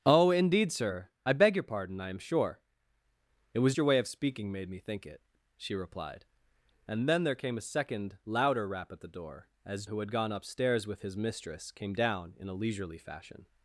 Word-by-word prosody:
"Oh, 165 +6 +10
indeed, 180 +2 +5
sir! 95 - -3 0.2
I 130 - +6
beg 205 +9 +8
your 190 - +1
pardon, 95 -3 -6
I 95 - -6
am 95 - -7
sure. - - 0 0.9
It 115 - 0
was 130 +2 +5
your 155 -3 +3
way 135 -2 +7
of 125 - 0
speaking 130 -8 -3
made 95 -1 -7
me 95 -1 -10
think 105 0 -8
it," - - -16 0.4
she - - -6
replied; 95 -4 -8 0.6
and 110 +6 -2
then 170 +2 +5
there 140 -6 +1
came 125 -3 -3
a 110 - -7
second 110 -10 -3
louder 120 0 +2
rap 95 -2 -7
at - - -14
the - - -14
door - - -13 0.2
as 100 +1 -7
Who 105 +1 -5
had 105 -1 -5
gone 110 -2 0
upstairs 115 +2 0
with 105 -1 -8
his 100 -1 -7
mistress, 110 +1 -5
came 100 -2 -7
down 100 -5 0
in 95 - -10
a 95 - -7
leisurely 100 -4 -4
fashion. - - -15
110 Hz, 205 wpm, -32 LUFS, 100-135 Hz, 0.9 s, Oh